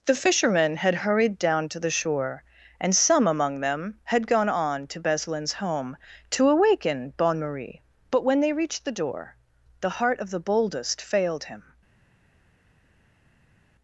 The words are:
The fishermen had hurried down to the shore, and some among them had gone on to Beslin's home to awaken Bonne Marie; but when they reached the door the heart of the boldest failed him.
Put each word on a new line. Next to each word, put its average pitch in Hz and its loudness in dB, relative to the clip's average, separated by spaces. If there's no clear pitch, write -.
The 262 4
fishermen 180 2
had 185 2
hurried 208 0
down 156 0
to 165 -10
the 165 -2
shore, 135 -2
and 185 0
some 294 4
among 143 0
them 147 -4
had 233 0
gone 220 2
on 143 -2
to - -12
Beslin's 156 -2
home 143 -4
to 269 4
awaken 285 2
Bonne 165 2
Marie; 143 -8
but 254 2
when 269 4
they 302 2
reached 311 -4
the 233 -6
door 123 -6
the 185 -2
heart 240 0
of 196 -8
the 190 -4
boldest 196 -2
failed 175 0
him. - -16